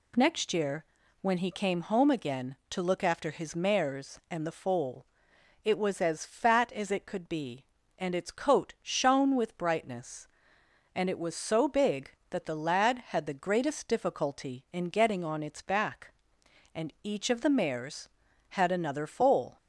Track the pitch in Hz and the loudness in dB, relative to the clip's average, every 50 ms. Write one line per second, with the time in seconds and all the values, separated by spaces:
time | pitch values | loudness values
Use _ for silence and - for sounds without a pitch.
0 | _ _ - 240 254 330 320 - - - - 170 151 139 139 160 - _ _ _ | _ _ 2 4 4 4 4 -2 -6 -2 -2 -2 -2 -2 -4 -8 -10 _ _ _
1 | _ _ _ _ - 196 185 170 190 180 - - 208 190 180 175 170 - 214 233 | _ _ _ _ -2 -2 0 0 -2 -4 -4 -2 -2 0 0 -2 -2 0 2 4
2 | 277 294 277 202 - 147 135 131 127 127 135 _ _ _ - 190 175 175 190 - | 6 6 4 2 0 -4 -4 -4 -6 -8 -10 _ _ _ -6 -2 2 2 2 2
3 | - 175 165 - - 160 143 - 170 151 - 170 175 196 214 196 160 139 135 135 | 2 2 2 2 -2 -8 -6 -6 -10 -6 -4 -2 0 2 2 2 0 0 -4 -8
4 | 135 - - - _ _ 180 160 156 160 160 - - 190 185 175 143 127 123 131 | -10 -12 -18 -20 _ _ -8 -6 -6 -6 -8 -4 -2 0 0 0 0 -2 -6 -12
5 | - _ _ _ _ _ _ _ _ _ _ _ _ 214 208 170 214 202 190 - | -18 _ _ _ _ _ _ _ _ _ _ _ _ 0 0 2 0 -2 0 0
6 | 190 165 160 156 - - - - - 233 226 233 240 233 - 208 214 180 202 180 | 0 0 0 -2 -8 -16 -12 0 2 4 4 4 2 0 -4 -8 -4 -2 -2 -4
7 | _ - - 190 170 _ 170 160 143 123 120 131 _ _ _ _ _ _ _ _ | _ -8 -10 -10 -6 _ -6 -4 -4 -6 -10 -14 _ _ _ _ _ _ _ _
8 | 185 180 175 175 - - - - - 285 269 196 - - - _ _ - - - | -4 -2 -2 -4 -4 -6 -14 -2 4 4 4 4 4 -2 -16 _ _ -6 -4 2
9 | - 262 262 269 277 277 269 254 226 - _ - 175 170 165 160 - 131 123 120 | 4 4 6 6 4 4 4 2 0 -2 _ -4 0 0 0 0 -2 -8 -12 -12
10 | 123 - - - - _ _ _ _ _ _ _ _ _ _ _ _ _ _ - | -12 -14 -18 -18 -18 _ _ _ _ _ _ _ _ _ _ _ _ _ _ -2
11 | 185 185 175 - 170 170 160 - - - 214 220 285 294 - 277 285 220 143 160 | -2 -2 -2 -2 -4 -6 -6 -6 -2 2 2 4 4 4 4 2 2 4 2 -2
12 | 165 - _ _ _ _ - 180 - - 160 156 156 165 175 190 208 240 262 247 | -6 -12 _ _ _ _ -8 -6 -6 -4 -6 -4 0 0 2 4 4 2 0 -2
13 | - - - 170 156 156 143 135 - 180 202 233 262 302 294 - - - 226 220 | -8 -4 -4 -4 -2 -4 -10 -8 -4 0 0 2 2 0 -4 -4 -2 -2 -2 0
14 | - 180 165 - 165 143 - - - 139 127 131 _ _ - 180 175 175 - 208 | 0 -4 -2 -2 -4 -4 -4 -6 -10 -10 -10 -10 _ _ -6 -6 -6 -2 2 2
15 | 226 220 208 180 175 156 156 156 147 151 - - - - 190 208 214 156 120 _ | 2 2 2 -2 -4 -4 -4 -6 -6 -8 -10 -14 -6 -2 -2 0 0 -2 -6 _
16 | - - _ _ _ _ _ _ _ _ _ _ _ _ _ 160 165 - _ _ | -20 -20 _ _ _ _ _ _ _ _ _ _ _ _ _ -10 -10 -10 _ _
17 | _ 208 208 202 - - 240 233 - 311 285 247 185 147 127 120 123 147 - - | _ -8 -8 -4 -2 -2 -2 2 2 2 4 4 2 0 -2 -4 -8 -10 -12 -14
18 | - - _ _ _ _ _ _ _ _ - 202 180 175 185 180 170 147 131 147 | -16 -18 _ _ _ _ _ _ _ _ 0 0 2 2 2 0 -2 -4 -4 -4
19 | 151 - - - 254 277 240 151 120 - - _ _ | -6 -8 0 2 4 6 6 4 2 -4 -12 _ _